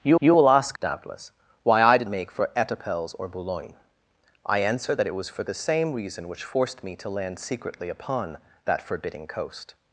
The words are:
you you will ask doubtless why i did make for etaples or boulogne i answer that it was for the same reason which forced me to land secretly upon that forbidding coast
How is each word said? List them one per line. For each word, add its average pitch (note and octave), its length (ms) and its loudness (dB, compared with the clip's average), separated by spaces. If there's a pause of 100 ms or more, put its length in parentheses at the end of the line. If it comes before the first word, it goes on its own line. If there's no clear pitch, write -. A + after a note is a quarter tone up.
you D3 160 6
you D#3 140 6
will D3+ 160 8
ask C3+ 320 4
doubtless - 520 -8 (320)
why A2+ 180 6
i A#2+ 160 8
did A#2+ 140 0
make F#2+ 240 -4
for - 240 -2
etaples G2+ 600 -2
or F#2+ 100 -8
boulogne F2+ 460 -8 (720)
i G2+ 140 0
answer A#2 360 -2
that G#2+ 120 0
it E2+ 80 -4
was F#2+ 140 -6
for - 140 -8
the G2 120 -6
same D#3+ 380 -2
reason F#2+ 360 -8
which F2 140 -12
forced - 400 -4
me F#2 140 -10
to - 120 -10
land F#2+ 300 -6
secretly F#2 500 -8
upon F2 480 -6 (280)
that - 220 -2
forbidding D#2+ 400 -8
coast - 460 -12 (200)